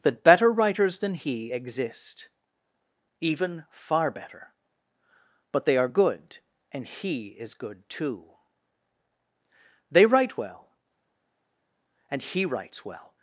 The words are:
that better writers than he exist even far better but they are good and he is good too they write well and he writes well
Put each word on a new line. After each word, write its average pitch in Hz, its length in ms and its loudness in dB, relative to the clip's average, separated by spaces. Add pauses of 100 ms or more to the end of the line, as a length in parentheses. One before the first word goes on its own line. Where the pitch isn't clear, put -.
that 127 220 0
better 180 280 8
writers 208 480 0
than 202 140 -4
he 117 400 -6
exist 123 760 -8 (920)
even 165 480 -4
far 156 420 -2
better - 420 -18 (1000)
but 139 140 0
they 139 100 4
are 127 120 2
good 127 520 0 (340)
and 131 140 -10
he 131 420 -8 (100)
is 110 160 -12
good 104 340 -14
too 117 380 -6 (1600)
they 180 160 8
write 262 300 2
well 95 320 -10 (1400)
and 139 140 -6
he 190 220 -4
writes 123 400 -8
well - 380 -16